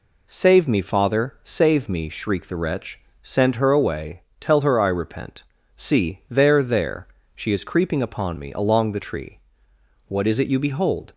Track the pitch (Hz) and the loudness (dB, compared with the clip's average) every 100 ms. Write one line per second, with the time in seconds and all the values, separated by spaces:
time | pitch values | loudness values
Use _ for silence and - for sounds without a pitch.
0 | _ _ _ - 185 185 151 104 90 101 | _ _ _ 0 6 6 4 -2 0 0
1 | 98 107 127 _ - - 160 151 113 87 | 2 0 -4 _ -14 2 2 2 0 -6
2 | 78 - - 92 - 87 80 92 - - | -6 -8 -4 -4 -4 -6 -4 -6 -10 -20
3 | _ _ - - 131 117 135 143 113 78 | _ _ -6 0 2 2 2 2 0 -2
4 | 78 95 _ _ - 151 139 120 101 90 | -8 -14 _ _ 0 2 4 2 2 0
5 | 80 - 58 - _ _ _ - - 139 | -4 -10 -14 -16 _ _ _ -14 0 0
6 | 82 92 _ 120 143 147 123 117 73 50 | 0 -6 _ 2 4 4 2 0 -2 -8
7 | - _ _ - - 101 - 170 185 147 | -16 _ _ -8 -2 -2 0 0 0 -2
8 | 117 - 95 82 71 67 104 113 110 101 | -2 -4 -6 -6 -8 -4 2 2 2 -4
9 | - 82 - - _ _ _ _ _ _ | -6 -10 -10 -18 _ _ _ _ _ _
10 | _ 98 101 110 135 135 143 139 180 85 | _ 0 0 0 0 0 -2 -2 -2 -2
11 | - | -8